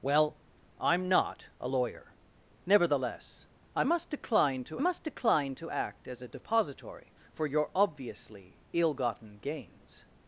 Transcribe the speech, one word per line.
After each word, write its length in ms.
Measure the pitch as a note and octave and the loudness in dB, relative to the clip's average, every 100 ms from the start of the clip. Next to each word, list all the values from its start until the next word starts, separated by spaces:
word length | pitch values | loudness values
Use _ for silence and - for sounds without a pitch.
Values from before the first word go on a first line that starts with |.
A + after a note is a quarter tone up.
"Well, 400 | C3+ D3 D3+ - _ _ _ - | 4 4 2 -2 _ _ _ -2
I'm 300 | C3+ F3 F#3 | 0 2 4
not 420 | F#3 F2+ F#2+ - _ | 4 4 0 -16 _
a 80 | B2+ | -2
lawyer. 500 | C3 A#2+ E2+ - - _ _ _ _ - | 0 0 -4 -16 -20 _ _ _ _ 2
Nevertheless, 840 | G3+ E3 C#3 B2+ E2+ - - - _ _ - | 4 4 2 0 -6 -10 -12 -14 _ _ -2
I 80 | |
must 260 | A#3 E4 - | 0 0 -2
decline 540 | - - G#3+ C#3+ C3 B2+ | -8 0 2 4 0 -6
to 140 | D#3 | -2
must 240 | E4 - | -2 -2
decline 520 | - - A#3 D#3+ C#3 C3 | -8 -2 2 2 0 -6
to 140 | D#3+ | -6
act 380 | C#3+ A2+ - C3 | -4 -4 -8 -10
as 140 | B2 | -8
a 80 | B2 | -8
depository 840 | C#3 - A3+ E3 - A2+ E2+ - _ - | -12 0 0 0 -6 -12 -14 -16 _ -20
for 140 | - D3+ | -4 0
your 240 | D3 D3+ | 0 0
obviously 880 | F#3 G3+ C#3+ B2 G#2 - G#2 F#2 - _ | 2 0 0 -10 -8 -10 -12 -18 -20 _
ill 220 | E3+ E3 | 2 2
gotten 440 | C3+ B2 G#2 A2 G2+ | 2 -2 -2 -14 -8
gains." 680 | C#3 D#3 G#2 - - - - - | -6 -6 -10 -20 -14 -14 -14 -20